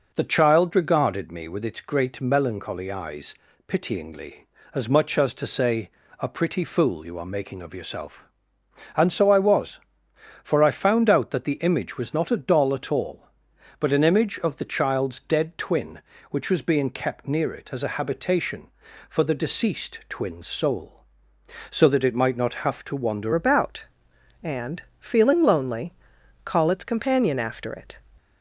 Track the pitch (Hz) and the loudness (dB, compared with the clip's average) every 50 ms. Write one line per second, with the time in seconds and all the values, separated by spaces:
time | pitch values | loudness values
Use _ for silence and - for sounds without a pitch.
0 | _ _ _ - 139 - - - 156 151 151 165 180 170 - 196 165 147 170 156 | _ _ _ -4 -2 0 2 4 6 6 6 4 4 4 0 0 2 2 2 2
1 | 143 107 95 101 87 82 85 85 80 80 87 104 107 113 - - _ - 143 143 | 2 0 0 -4 -8 -8 -10 -10 -10 -8 -8 -6 -6 -6 -8 -10 _ -4 -2 -2
2 | 127 127 - - 135 123 135 143 139 123 110 101 - - 95 90 92 95 98 95 | -2 -2 -4 -6 -2 0 2 2 2 0 -4 -6 -8 -8 -8 -8 -6 -8 -8 -8
3 | 87 78 76 73 73 - - _ _ _ _ _ _ - - 185 - - 110 87 | -8 -10 -10 -12 -14 -16 -20 _ _ _ _ _ _ -6 -6 -6 -4 -4 -6 -6
4 | 78 80 80 71 76 71 - - _ _ _ _ - - - 143 117 110 135 151 | -6 -10 -12 -12 -14 -14 -16 -20 _ _ _ _ -20 -8 -6 -6 0 2 2 2
5 | 151 - - 156 143 127 - - 143 - - - 127 123 117 113 101 - _ _ | 2 2 0 0 0 0 -2 -8 -10 -8 -4 -2 0 0 0 -2 -6 -10 _ _
6 | _ _ - - - 127 - - 170 160 - 185 165 - - - 160 120 90 78 | _ _ -10 -8 -8 -8 -2 -4 -4 -2 -2 -6 -6 -2 0 2 2 2 0 -4
7 | 80 85 85 85 85 92 98 101 98 - - 92 87 78 90 92 80 - - 90 | -10 -10 -10 -10 -8 -6 -6 -6 -6 -8 -10 -12 -12 -12 -12 -12 -12 -10 -8 -10
8 | 76 76 - - - _ _ _ _ _ _ _ _ _ _ - - - - - | -10 -10 -14 -20 -20 _ _ _ _ _ _ _ _ _ _ -20 -20 -6 2 2
9 | 165 180 - - 202 202 202 196 196 208 202 139 87 - - - _ _ _ _ | 2 2 4 4 6 6 6 6 6 4 4 2 2 -6 -14 -20 _ _ _ _
10 | _ _ _ _ - - - - _ - 151 147 151 151 127 - - 196 220 233 | _ _ _ _ -20 -20 -20 -20 _ 2 4 6 6 6 4 2 2 4 4 4
11 | 233 214 190 147 113 - - 127 - 143 139 - - 180 175 127 92 - - - | 6 6 4 4 4 0 -4 -4 -2 -4 -4 0 0 0 0 0 -2 -4 -6 -8
12 | 120 - - 156 175 - 247 175 131 - 180 156 139 135 135 131 - - 151 131 | -8 -2 -2 -2 0 0 -2 -2 2 2 4 4 4 2 0 -4 -2 -2 -2 -2
13 | 95 76 - _ _ _ _ _ _ _ _ _ _ - - _ - 139 139 143 | -2 -4 -10 _ _ _ _ _ _ _ _ _ _ -20 -6 _ 0 2 4 4
14 | 151 160 180 214 233 202 - - - 160 139 - - - - - 147 135 135 131 | 6 6 6 4 2 0 -2 -4 -4 -4 -4 -4 -10 -8 -2 -2 0 2 2 0
15 | 135 135 127 - _ - 160 151 160 160 _ - - - 170 147 - - 80 - | 0 -2 -4 -10 _ 0 0 0 0 -2 _ -14 -4 -2 -2 -2 -2 -6 -14 -18
16 | _ _ _ - - _ - 143 - - 190 151 - - 160 147 139 131 - - | _ _ _ -20 -14 _ -6 -6 -2 -2 -2 -2 0 0 0 0 0 -2 -4 -4
17 | - 147 - - _ 139 143 160 160 123 78 - - - - 123 139 127 - - | -6 -6 -6 -6 _ -4 -2 -2 -2 -2 -4 -8 -12 -10 -8 -6 -6 -6 -4 -4
18 | 143 131 135 - - - 185 175 - - - 82 - _ _ _ _ - - - | -4 -4 -6 -4 -2 0 0 0 0 -4 -10 -10 -14 _ _ _ _ -20 -20 -20
19 | - _ - - 156 139 156 131 165 139 - - - 220 156 - - - - - | -20 _ 0 0 2 2 0 -2 -2 -4 -2 0 0 0 0 -2 -8 -10 -12 -16
20 | - _ - - 110 95 82 87 90 - - - 156 147 123 90 - - _ _ | -14 _ -8 -6 -6 -6 -6 -10 -12 -10 -6 -2 0 0 0 -2 -8 -14 _ _
21 | _ _ _ _ _ _ _ _ _ - - - - - - - 165 139 139 135 | _ _ _ _ _ _ _ _ _ -20 -20 -18 -18 -12 4 6 6 6 6 4
22 | 131 127 110 120 131 131 123 117 123 120 - - - 147 127 - - - 147 139 | 2 2 2 2 2 2 2 0 -2 -2 -2 -2 -4 -4 -4 -4 -10 -8 -6 -2
23 | 123 113 104 104 101 110 147 170 - 254 294 240 - - - - - _ _ _ | -2 -2 -2 -2 -2 -2 -2 0 2 2 2 2 0 -2 -8 -20 -20 _ _ _
24 | _ _ _ _ _ _ _ _ - 180 214 127 117 123 165 - - _ _ _ | _ _ _ _ _ _ _ _ -8 -6 -6 -4 -6 -6 -8 -10 -12 _ _ _
25 | - - - 226 214 254 285 349 320 254 180 147 131 131 113 113 135 175 _ _ | -10 0 2 4 6 6 6 4 4 4 4 4 2 -2 -4 -6 -6 -10 _ _
26 | _ _ _ _ _ - _ _ _ - - 175 160 160 185 185 - - 233 226 | _ _ _ _ _ -20 _ _ _ -2 0 2 2 2 0 -2 -2 -4 -4 -2
27 | - 269 262 262 247 170 139 131 117 110 - - - 113 - - - - - - | 0 0 2 2 2 2 0 0 -4 -4 -6 -8 -10 -10 -10 -12 -14 -20 -20 -20
28 | _ _ - - _ _ _ _ | _ _ -20 -20 _ _ _ _